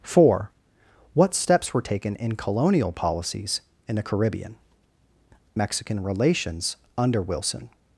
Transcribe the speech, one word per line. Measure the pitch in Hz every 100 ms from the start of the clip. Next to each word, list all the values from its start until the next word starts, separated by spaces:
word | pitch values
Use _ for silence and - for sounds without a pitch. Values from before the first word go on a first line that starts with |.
Four, | - 180 151 95 104 _ _ _ _ _ _
What | 143 190
steps | - - 180 -
were | 127
taken | - 101 107
in | 104 113
colonial | 107 - 104 160 185 92
policies? | 82 85 82 85 101 101 - _ _ -
In | 107
the |
Caribbean? | - 101 110 98 95 113 _ _ _ _ _ _ _ - _ -
Mexican | 104 - - 104
relations | 95 98 139 175 - 82 - - _ -
under | 123 117
Wilson. | 92 82 - 92 120 _ _